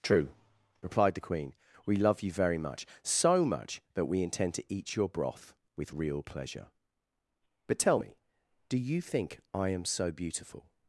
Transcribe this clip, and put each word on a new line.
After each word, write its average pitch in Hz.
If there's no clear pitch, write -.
"True," 76
replied 98
the -
Queen. 76
"We 104
love 101
you 98
very 87
much; 76
so 175
much 76
that 85
we 90
intend 87
to -
eat -
your 101
broth -
with 73
real 73
pleasure. -
But -
tell 165
me, -
do 127
you 139
think 110
I 95
am 90
so 87
beautiful?" -